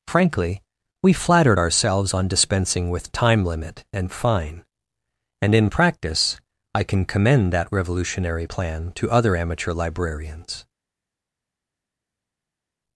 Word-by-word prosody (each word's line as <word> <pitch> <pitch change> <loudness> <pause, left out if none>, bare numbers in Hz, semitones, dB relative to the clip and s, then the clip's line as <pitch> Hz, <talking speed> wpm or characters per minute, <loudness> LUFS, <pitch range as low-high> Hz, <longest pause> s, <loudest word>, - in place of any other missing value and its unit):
Frankly, 100 - +1 0.4
we 190 0 +7
flattered 165 - +4
ourselves 90 +3 +2
on 95 0 -1
dispensing 95 -2 +1
with 90 0 -7
time 115 -5 +3
limit 80 -1 -8
and 95 -2 -5
fine; 85 -9 -2 0.8
and 100 +2 +2
in 110 -2 +5
practice 160 - +1 0.4
I - - 0
can 95 -2 -2
commend 105 -2 +3
that 90 +4 -2
revolutionary 90 -2 -3
plan 85 -1 -7
to - - -3
other 115 -6 +3
amateur 85 +1 -4
librarians. 80 -1 -7
90 Hz, 110 wpm, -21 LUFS, 85-105 Hz, 0.8 s, we